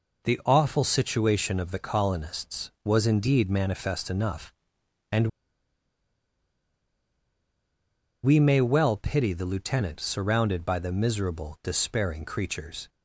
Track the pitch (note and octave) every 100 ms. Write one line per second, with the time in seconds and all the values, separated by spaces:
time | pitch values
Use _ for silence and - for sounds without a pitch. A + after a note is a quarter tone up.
0 | _ _ - B2 - C#3 D3 - B2+ -
1 | - B2 A2 G#2 - F#2 F2 F#2+ - G#2+
2 | G2+ F2 D#2 - - - - _ G#2 A2
3 | A2 G#2+ A2+ C3+ F#2+ G2 F#2+ F#2 - F2
4 | - F#2+ G#2+ E2 - _ _ _ _ _
5 | _ A2 A2 _ _ _ _ _ _ _
6 | _ _ _ _ _ _ _ _ _ _
7 | _ _ _ _ _ _ _ _ _ _
8 | _ _ C3 D3+ D3 C#3 A#2+ C#3+ D3 G#2+
9 | - D3 A#2 F2 F2+ G2 - C3+ F#2 D2
10 | - - G2 A2+ A2+ F2+ E2+ F2+ F2+ F#2
11 | A#2 G#2 F#2+ D#2 D2+ - - - - A#2
12 | F#2+ D#2 D#2 - F#2 - D#2+ - - _